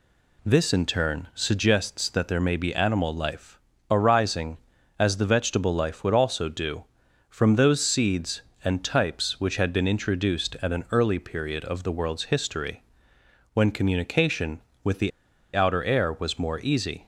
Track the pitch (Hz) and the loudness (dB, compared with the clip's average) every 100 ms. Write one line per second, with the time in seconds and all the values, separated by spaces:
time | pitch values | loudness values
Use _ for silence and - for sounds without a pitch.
0 | _ _ _ _ 104 147 165 92 82 - | _ _ _ _ 2 2 4 0 0 0
1 | 80 76 90 - - 101 110 104 - - | 0 -2 -10 -8 -2 2 4 2 0 -8
2 | - - 87 87 90 87 87 78 104 107 | -4 -2 0 0 0 0 -2 0 0 2
3 | 82 80 78 - - _ _ _ _ 104 | -2 -2 -4 -6 -18 _ _ _ _ 2
4 | 110 117 107 87 80 80 _ _ _ - | 4 4 2 -4 -6 -10 _ _ _ 0
5 | 104 98 101 117 - 104 92 82 80 - | 0 2 2 2 2 0 0 0 -2 -2
6 | 98 110 127 - 80 78 78 76 - _ | 0 2 2 -2 -6 -4 -6 -6 -12 _
7 | _ _ _ - 110 107 139 147 - - | _ _ _ 2 4 6 4 4 0 0
8 | 107 90 82 - _ _ 92 92 - 139 | 0 0 -4 -10 _ _ -2 -2 0 0
9 | 90 - - - 95 - 90 90 92 107 | 0 -2 -6 -2 -2 0 0 2 2 0
10 | - 92 101 87 - - 90 87 - 117 | 0 0 0 0 -4 -4 -2 -2 0 0
11 | 117 90 - 82 76 78 - 92 92 85 | 2 0 -4 -8 -6 -6 -6 -6 -4 -2
12 | 82 80 - 143 - 80 73 - _ _ | -4 -4 -2 -2 -2 -6 -6 -10 _ _
13 | _ _ _ _ _ - 107 - 98 90 | _ _ _ _ _ 2 2 2 2 2
14 | 85 - 165 - 80 78 _ _ 101 95 | 0 0 0 -2 -6 -8 _ _ -4 -2
15 | 101 _ _ _ _ 98 95 90 101 131 | -2 _ _ _ _ 0 2 0 0 0
16 | 87 80 85 - 82 80 135 143 95 73 | 0 -2 -6 -4 -4 -4 -2 -2 -2 -8